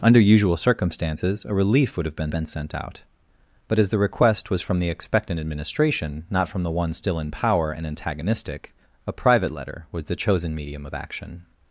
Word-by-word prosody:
Under 120 +2 +9
usual 105 -4 +6
circumstances 90 -2 +1
a - - -5
relief 105 +8 +3
would 85 -3 -2
have 80 - -9
been 75 -1 -4
been 80 0 -3
sent 75 -1 -5
out; - - -8 0.6
but 110 0 +2
as 105 - +4
the 105 - 0
request 105 +2 +3
was 90 -3 0
from 90 - -1
the 90 -1 0
expectant 90 +1 -1
administration, 80 - -1
not 95 -2 +1
from 90 +3 -5
the 85 - -2
one 85 0 -2
still 85 +1 0
in 75 -1 -6
power 80 -2 +1
and 80 +1 -8
antagonistic, 80 +6 -4 0.3
a - - -4
private - - +3
letter 85 - -11
was 85 -3 -7
the 90 - -3
chosen 90 -5 0
medium 75 -1 -9
of - - -11
action. 85 0 -9
85 Hz, 195 wpm, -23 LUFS, 80-100 Hz, 0.6 s, Under